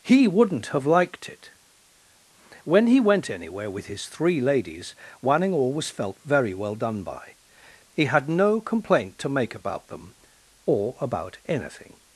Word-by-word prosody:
He 255 +1 +7
wouldn't 195 - +2
have 145 -1 -2
liked 175 +3 +2
it. - - -19 1.1
When 200 +9 +5
he 255 +3 +7
went 205 -7 +3
anywhere 100 +4 -8
with 100 +1 -9
his 100 -2 -9
three 165 -2 0
ladies, 135 +2 -2 0.3
Wanning 155 +9 +2
always 140 +1 -1
felt 95 - -7
very 140 -8 +1
well 105 +2 -6
done 110 -3 -5
by. - - -13 0.6
He 155 - +3
had 150 +1 +2
no 205 +6 +3
complaint 205 - 0
to 150 - -4
make 135 -5 -2
about - - -8
them, - - -17 0.5
or - - 0
about - - -6
anything. - - -7
145 Hz, 155 wpm, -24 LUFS, -, 1.1 s, He